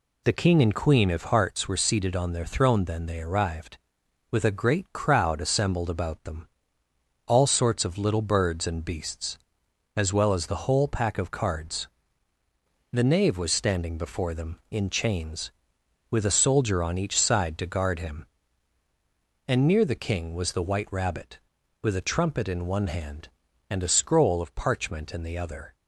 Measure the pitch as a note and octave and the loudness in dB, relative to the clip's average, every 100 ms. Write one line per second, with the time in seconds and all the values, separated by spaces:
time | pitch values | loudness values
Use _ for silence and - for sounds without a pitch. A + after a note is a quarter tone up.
0 | _ _ - - E3+ E3+ A2 - D3+ C3+ | _ _ -2 2 4 6 6 4 4 6
1 | F#2+ E2+ - A#2 F#2 - - F#2 - A2+ | 4 0 2 2 2 -2 -4 -2 0 0
2 | F#2+ F2+ F2 E2+ E2 - C3+ A2 E2+ E2 | 0 -2 -4 -4 -6 2 4 4 0 -4
3 | E2 E2+ D#2+ G2 F#2+ D#2+ - - _ _ | -6 -8 -2 0 0 -4 -14 -20 _ _
4 | _ _ _ A#2+ A2+ G2 A2+ E3+ - - | _ _ _ 0 0 2 0 0 -4 -6
5 | - C3 E2+ D#2+ D#2+ - G2 F2+ F2 E2+ | 2 2 2 0 -2 0 0 0 -2 -4
6 | E2+ D#2+ - D#2+ - _ _ _ _ _ | -4 -6 -12 -14 -14 _ _ _ _ _
7 | _ _ - A#2+ C#3 - A#2+ A2 F#2+ F2 | _ _ 2 4 6 4 2 0 -4 -2
8 | G#2 G#2+ G#2 G2+ F2+ E2 F2 E2 E2 E2 | 0 0 2 4 4 0 -4 -4 -6 -6
9 | - - - - _ _ _ _ _ - | -8 -10 -10 -12 _ _ _ _ _ -2
10 | G2 G2+ G#2 F#2 - G2 - C3+ C#3+ - | 2 4 4 2 -2 -4 0 2 2 0
11 | A2+ - F2+ - G#2 D#2+ E2 - - _ | -2 -2 -6 -2 -2 -2 -8 -10 -10 _
12 | _ _ _ _ _ _ _ _ _ A#2+ | _ _ _ _ _ _ _ _ _ 0
13 | B2 F3 G3 F#2 E2+ - G#2+ F2+ E2+ E2 | 2 4 2 0 -2 0 0 0 -2 -6
14 | E2 - F2 E2 E2 D#2+ _ A2 G2 - | -6 -4 -4 -4 -8 -12 _ -4 -2 -2
15 | A#2 F#2 D#2+ D#2+ - _ _ _ _ _ | -2 -2 -6 -10 -12 _ _ _ _ _
16 | _ A2+ G2+ - C#3 C#3 A#2 F2+ E2+ F2+ | _ -2 2 2 4 4 2 0 0 -2
17 | G2+ - - A2+ E2+ D#2 F2+ F#2+ F#2+ E2+ | -2 0 2 2 0 -4 -4 -2 0 -2
18 | E2+ D2+ - _ _ _ _ _ _ _ | -6 -10 -14 _ _ _ _ _ _ _
19 | _ _ _ _ - B2+ C#3+ G#3 F#3+ - | _ _ _ _ -2 2 4 4 2 -2
20 | - F#2+ E2 E2+ F2+ F#2+ F2 G2+ G#2 F#2+ | -2 -4 -2 -4 -4 -2 -2 -4 -4 -4
21 | F#2 D#2+ - - _ _ _ _ A2+ F#2+ | -2 -4 -12 -20 _ _ _ _ -2 -2
22 | - - E3+ C3 G2+ F2 F2 G2 G2 E2 | -2 0 0 -2 -4 -4 -2 -2 -2 -4
23 | D2 D2+ - _ _ _ _ G2 F2+ - | -8 -12 -16 _ _ _ _ -4 0 0
24 | - D#3+ A#2+ F2 E2 - C3+ A#2 - D#2+ | 2 2 4 2 -4 -4 -2 -2 -4 -8
25 | D#2 E2+ E2 E2+ E2+ C#2+ - _ | -8 -8 -8 -6 -8 -10 -16 _